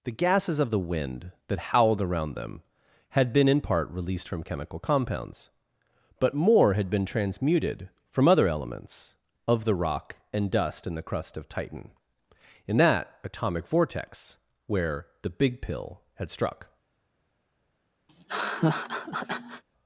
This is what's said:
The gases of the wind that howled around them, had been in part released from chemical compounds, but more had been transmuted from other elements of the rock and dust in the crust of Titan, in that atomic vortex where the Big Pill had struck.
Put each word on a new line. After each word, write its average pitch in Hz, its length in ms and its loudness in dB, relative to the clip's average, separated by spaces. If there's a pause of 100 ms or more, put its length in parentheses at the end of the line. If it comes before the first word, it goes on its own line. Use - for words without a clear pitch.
The 123 80 -6
gases 175 480 2
of 127 120 2
the 107 80 4
wind 80 520 -2 (160)
that - 220 -4
howled 110 320 6
around 85 320 -2
them, 57 300 -8 (460)
had 127 240 2
been 139 140 6
in 143 140 6
part 87 300 0
released 90 360 -4
from 82 160 -6
chemical 78 360 -8
compounds, 90 720 -2 (720)
but 127 140 2
more 156 400 6
had 95 160 0
been 98 160 2
transmuted 101 840 -2 (200)
from 131 180 4
other 160 200 6
elements 60 680 -6 (320)
of 113 180 2
the 107 100 4
rock 82 400 -4 (180)
and 104 160 0
dust 90 380 -2
in 85 80 -4
the 80 80 -6
crust - 340 -6
of 78 100 -10
Titan, - 440 -10 (760)
in 104 120 0
that 135 460 2
atomic 90 440 -4
vortex - 680 -2 (280)
where 82 400 -2 (160)
the 98 80 -6
Big 123 320 0
Pill 55 400 -8 (140)
had - 160 -8
struck. - 400 -6 (3250)